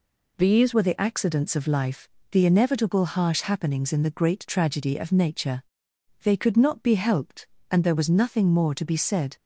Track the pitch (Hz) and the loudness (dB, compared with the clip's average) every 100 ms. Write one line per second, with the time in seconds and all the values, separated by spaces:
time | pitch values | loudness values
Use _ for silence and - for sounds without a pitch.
0 | _ _ _ - 190 214 247 233 180 - | _ _ _ -2 2 4 2 2 0 -2
1 | 214 - 180 156 143 151 143 143 131 135 | -4 -2 -2 -2 -2 -4 -2 -2 -2 -8
2 | - - _ 190 180 185 247 254 220 196 | -16 -20 _ 2 4 4 2 0 -2 0
3 | 170 180 170 160 - 202 156 135 135 147 | -2 -2 -2 -2 -4 -4 -4 -4 -2 -2
4 | 156 - 165 185 - - 160 147 135 139 | -2 0 -2 -2 -6 -2 -2 -2 -4 -4
5 | 170 185 165 - 139 127 _ _ _ _ | 0 0 0 -2 -6 -8 _ _ _ _
6 | _ _ 208 196 240 214 277 302 240 208 | _ _ -2 0 2 4 2 0 0 0
7 | 214 175 - - - - _ 180 175 160 | 2 0 -2 -14 -20 -20 _ 0 2 0
8 | 151 180 240 226 185 170 160 143 160 160 | 2 2 2 0 2 2 0 -2 -4 -4
9 | - 190 139 - | -2 -4 -4 -8